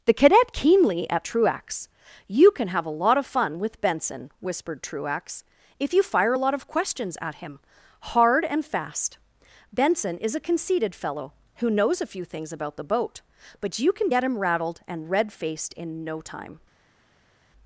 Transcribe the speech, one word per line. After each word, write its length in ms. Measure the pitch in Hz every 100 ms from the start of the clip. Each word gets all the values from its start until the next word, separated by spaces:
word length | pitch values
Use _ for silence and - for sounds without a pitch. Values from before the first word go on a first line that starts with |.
| -
The 60 |
cadet 380 | 220 285 403 480
keenly 560 | - 285 392 277 170 -
at 120 | 165
Truax. 640 | - 233 208 135 - - - _ - - -
"You 220 | 208 381
can 200 | 403 196
have 180 | 180 160
a 100 | 156
lot 220 | 190 269
of 60 |
fun 340 | 269 262 185 165
with 220 | 214 -
Benson," 500 | 196 160 - 135 123 _
whispered 420 | 185 170 - 151
Truax, 640 | - 143 147 151 - - _ _ _ _
"if 140 | 277
you 80 | 359
fire 320 | 381 190 214
a 60 | 254
lot 160 | 262
of 140 | 277 -
questions 500 | 302 381 - 202 160
at 160 | 160
him, 240 | 147 160 139 _ _ _ _
hard 440 | - 233 233 269
and 200 | - 311
fast. 520 | - 185 147 - - - _ _ _ - _
Benson 440 | 202 285 339 190 170
is 180 | 220
a 100 | 277
conceited 500 | - 339 - 370 214
fellow, 380 | - 165 147 135 _ _ -
who 120 | 233
knows 300 | 208 220 359
a 80 | 294
few 160 | 190
things 300 | 170 156 156
about 240 | 156 147 -
the 60 |
boat, 360 | 151 233 220 - _ _ - -
but 180 | 202 -
you 120 | 285
can 180 | - 403
get 160 | 247
him 160 | 254 233
rattled 440 | 185 170 165 165 -
and 240 | 170 160
red 220 | 190 214
faced 400 | - 160 160 -
in 300 | - 170 160
no 160 | 160 160
time." 400 | - - 90 165 _ _ _ _ _ _ _ _ _ _